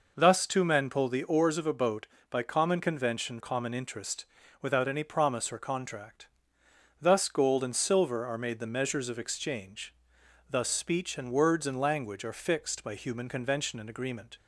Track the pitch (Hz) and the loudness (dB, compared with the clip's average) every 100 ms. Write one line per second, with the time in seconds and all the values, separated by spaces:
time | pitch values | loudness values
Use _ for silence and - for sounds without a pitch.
0 | _ - 165 185 - 190 175 147 135 139 | _ 6 8 8 2 2 4 4 2 0
1 | 131 127 - 160 165 156 156 131 123 107 | 0 0 2 4 4 2 -2 0 0 0
2 | - _ _ 123 120 156 165 175 170 151 | -8 _ _ -4 0 2 2 2 0 0
3 | 123 117 - 117 - 127 120 123 127 107 | -2 -2 -6 -8 -4 -4 -2 -6 -6 -10
4 | 95 - - _ - _ 135 127 127 143 | -8 -10 -12 _ -20 _ 0 0 0 -4
5 | 151 165 147 120 - 117 - 131 127 107 | -4 2 2 0 -6 -8 -6 -6 -6 -12
6 | 107 _ - _ _ _ _ _ _ _ | -14 _ -20 _ _ _ _ _ _ _
7 | 160 190 - - 135 131 127 117 - 190 | 4 4 4 4 4 4 0 -2 4 4
8 | 160 120 123 113 120 110 113 120 135 147 | 4 0 -4 -4 -4 -4 -4 -2 0 -2
9 | 123 120 117 - 160 120 95 104 - _ | -4 -6 -6 -6 -4 -6 -8 -14 -16 _
10 | _ _ - - _ 131 120 - - 175 | _ _ -20 -20 _ -2 0 -2 0 -2
11 | 180 - 123 127 160 165 143 127 139 151 | -2 -8 -2 4 4 4 0 0 0 0
12 | 110 98 113 - - 165 - - - 104 | -4 -8 -8 -6 -2 -2 -2 -8 -8 -8
13 | 135 117 123 131 123 139 143 120 107 113 | -6 -6 -6 -4 -2 -2 -2 -8 -12 -8
14 | 127 117 - - | -6 -6 -12 -20